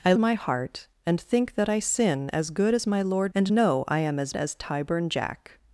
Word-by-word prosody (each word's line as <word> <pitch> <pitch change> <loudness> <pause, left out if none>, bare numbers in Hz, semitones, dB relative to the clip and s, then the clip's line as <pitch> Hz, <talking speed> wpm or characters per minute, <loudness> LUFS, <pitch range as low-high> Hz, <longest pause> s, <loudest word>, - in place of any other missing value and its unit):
I 180 - +7
my 225 +1 +4
heart 125 - -4 0.2
and 170 0 +1
think 245 +5 0
that 210 0 0
I 215 0 +1
sin 185 - +1
as 160 0 -2
good 200 +8 +2
as 235 -2 +1
my 200 -1 +1
Lord 190 0 -1
And 195 +1 +2
know 210 - +4
I 150 - +1
am 150 -2 -1
as 140 0 -3
as 150 - -3
Tyburn 165 +3 -3
Jack. - - -5
185 Hz, 220 wpm, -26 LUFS, 150-210 Hz, 0.2 s, I